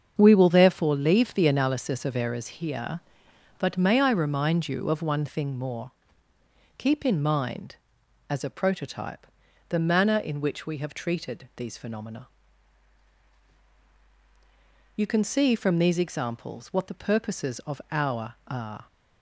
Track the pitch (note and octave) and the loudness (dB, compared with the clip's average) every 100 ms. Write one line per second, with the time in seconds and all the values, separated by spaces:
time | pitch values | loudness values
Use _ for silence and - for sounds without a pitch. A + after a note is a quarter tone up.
0 | _ - G#3 G#3 F3+ F3+ F3+ - D#3 C#3+ | _ 6 8 10 8 8 6 6 0 2
1 | D3 G3+ B3 - D#3 C#3 C3 C3 - B2+ | 4 4 2 2 2 4 0 -2 -4 -4
2 | C#3+ B2 A#2+ A#2+ - - D#3+ B2 A#2 D#3+ | -4 -4 -4 -6 -10 -10 -8 -6 -6 -8
3 | _ _ _ _ _ _ F#3 F3+ F#3 B3 | _ _ _ _ _ _ -4 2 2 4
4 | C4+ G#3 D3 C#3+ D3 E3+ D#3 C3 - D#3 | 2 2 0 0 0 0 -2 -4 -2 -2
5 | D#3+ D3 D3 - C#3+ B2+ C3 A#2 A#2+ _ | -2 -2 -4 -6 -6 -6 -6 -8 -10 _
6 | _ _ _ _ _ _ _ - C4 D4 | _ _ _ _ _ _ _ -6 -2 0
7 | C4+ E3 D3 D3+ B2+ - C3 - _ _ | 0 0 0 0 -2 -8 -14 -20 _ _
8 | _ _ _ C#3+ C3+ - F#3+ F#3 C#3 - | _ _ _ -6 -6 -2 -2 -2 -8 -8
9 | - - - _ _ _ _ E3+ E3 F3 | -10 -12 -20 _ _ _ _ -2 2 2
10 | G3+ G#3+ - D3 C#3+ - - D3+ D3 - | 2 0 -2 -4 -4 -4 -10 -8 -8 -8
11 | - E3+ - A2+ B2+ - A#2+ - A#2+ A2 | -6 -6 -6 -12 -14 -12 -10 -10 -10 -10
12 | A2 A2+ B2+ _ _ _ _ _ _ _ | -10 -14 -18 _ _ _ _ _ _ _
13 | _ _ _ _ _ _ _ _ _ _ | _ _ _ _ _ _ _ _ _ _
14 | _ _ _ _ _ _ _ _ _ - | _ _ _ _ _ _ _ _ _ -4
15 | G#3 A3 G#3 C#4 C#4+ A3+ G3 E3+ F3 F3 | 0 0 0 0 2 2 2 2 2 2
16 | F3 - A#2+ A#2 C3 A2+ - F#3 F3+ F#3 | -2 -4 -6 -6 -12 -14 -4 -4 -4 -8
17 | - G#3+ A3 - C#3 A#2+ - C#3 - D#3 | -2 0 -2 -6 -6 -6 -10 -12 -6 -4
18 | C#3+ A#2 A2 - - C3 A2 G#2+ - _ | -2 -4 -8 -14 -10 -8 -8 -12 -18 _
19 | _ _ | _ _